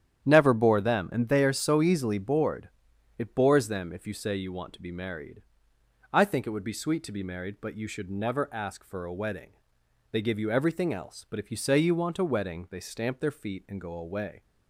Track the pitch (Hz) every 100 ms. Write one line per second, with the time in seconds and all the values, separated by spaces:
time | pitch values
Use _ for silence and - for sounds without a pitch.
0 | _ _ 131 156 143 113 113 104 104 113
1 | 87 113 117 139 135 131 - 151 165 180
2 | 120 104 98 151 131 - - _ _ _
3 | _ - 113 - 131 147 110 101 85 87
4 | - 101 107 98 92 90 82 - 90 87
5 | 92 85 71 - _ _ _ _ _ _
6 | _ 151 202 139 120 107 107 101 156 160
7 | - 101 92 90 92 101 110 92 107 -
8 | 87 98 113 127 139 113 98 - - 95
9 | 87 90 107 95 - _ _ _ _ _
10 | _ 113 110 107 107 123 160 160 175 98
11 | 76 - - 107 - 110 - 139 165 170
12 | 170 165 180 117 92 85 90 92 - -
13 | 117 131 151 - 107 95 - 98 87 85
14 | 85 101 98 - _ _